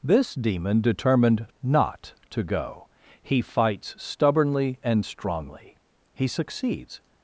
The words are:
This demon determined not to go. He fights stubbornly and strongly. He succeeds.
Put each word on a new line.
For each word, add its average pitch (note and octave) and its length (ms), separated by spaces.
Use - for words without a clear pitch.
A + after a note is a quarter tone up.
This G#3+ 300
demon G#2 480
determined A#2 640
not B2+ 520
to A2+ 120
go. E2+ 440
He C3+ 200
fights A2 560
stubbornly C#3+ 840
and A2+ 220
strongly. - 760
He C3+ 120
succeeds. - 760